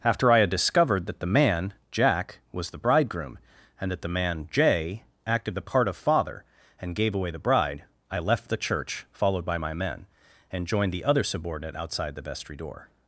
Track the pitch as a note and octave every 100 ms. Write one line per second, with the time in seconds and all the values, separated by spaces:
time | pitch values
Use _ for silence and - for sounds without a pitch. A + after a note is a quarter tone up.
0 | A#2+ - B2+ A#2 G2+ F2 - E3+ D#3 G2
1 | E2 F2 F2+ A#2 C3+ E2+ F#2+ - _ G#2+
2 | B2+ F2 F#2 - _ F#2 E2+ D#2 A#2 D3
3 | D#3 F2 C#2 A#1 _ - _ _ F#2+ F2+
4 | E2+ F2 F2+ E2 D#2 C3+ D#3 F2+ D#2+ G#2
5 | _ _ - A#2 - F2+ - C3 A2 F2
6 | - D3+ F#2+ G#1 _ _ _ _ F2+ F2
7 | A2 F#2+ F2+ D#2 A#2 C3 D2 C#2+ - _
8 | _ F#2+ E2+ A2+ - - - E2 - -
9 | - - G2+ F#2 F2 E2+ D#2 D#2+ F#2 -
10 | - _ _ _ _ F#2 F2 G#2 G2 F2
11 | B2+ C#3+ - F2+ E2+ D#2 D#2 D#2 E2 -
12 | D2+ C2+ C#2+ C2+ - D2 D#2 - - _